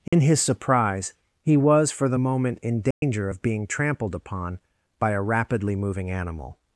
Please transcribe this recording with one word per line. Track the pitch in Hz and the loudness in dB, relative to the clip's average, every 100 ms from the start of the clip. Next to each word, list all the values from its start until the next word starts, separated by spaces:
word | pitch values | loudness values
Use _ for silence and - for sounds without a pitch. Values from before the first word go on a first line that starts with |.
In | - 170 | 2 2
his | 143 151 | 4 4
surprise | - 120 - 123 107 95 95 _ _ _ | 2 -2 2 2 2 -2 -6 _ _ _
he | - 147 | 2 4
was | 143 151 151 | 6 4 2
for | - 135 | 0 0
the | 127 | 0
moment | 127 131 127 117 | 0 0 -2 -4
in | 117 117 | -4 -2
danger | 104 - 147 107 98 | -2 -2 -4 -2 -4
of | 95 | -2
being | 117 107 104 | -2 -2 -4
trampled | - 147 143 107 | -4 -2 -2 -4
upon | 87 - 95 87 90 _ _ _ _ | -6 -8 -8 -6 -10 _ _ _ _
by | 110 | 0
a | 101 | 0
rapidly | 101 113 110 117 101 | 0 -2 0 -2 -2
moving | 98 101 95 92 | -2 -2 -4 -4
animal. | 92 87 80 64 - _ | -4 -6 -8 -12 -18 _